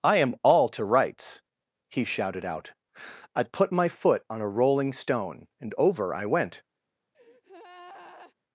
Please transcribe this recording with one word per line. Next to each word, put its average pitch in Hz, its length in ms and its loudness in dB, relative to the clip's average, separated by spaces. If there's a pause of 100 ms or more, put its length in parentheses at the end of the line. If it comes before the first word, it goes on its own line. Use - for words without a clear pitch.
"I 196 140 4
am 131 260 2
all 143 260 6
to - 140 -6
rights," 104 600 0 (440)
he - 160 -4
shouted 95 400 -4
out. 82 300 -10 (640)
"I 123 80 2
put - 320 0
my 175 160 2
foot 151 420 2
on 113 100 -8
a 104 80 -4
rolling 135 440 2
stone, 110 560 -6 (100)
and 110 200 -10
over 123 360 2
I 95 120 -6
went." 123 360 -2 (1900)